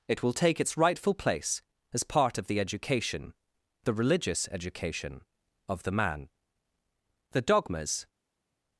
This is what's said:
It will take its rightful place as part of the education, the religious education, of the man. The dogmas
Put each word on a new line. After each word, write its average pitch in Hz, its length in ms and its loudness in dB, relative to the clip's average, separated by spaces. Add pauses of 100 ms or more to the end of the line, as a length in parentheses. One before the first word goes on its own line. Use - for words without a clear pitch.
It 117 160 0
will 123 100 4
take 165 260 4
its - 180 0
rightful 175 360 4
place - 480 -2 (320)
as 123 100 0
part 135 340 2
of 101 100 -6
the 101 120 0
education, 101 760 -4 (500)
the 120 100 2
religious 117 580 0
education, 82 720 -6 (460)
of 95 160 -6
the 92 80 -2
man. 82 380 -2 (1000)
The 135 100 0
dogmas 104 640 0 (760)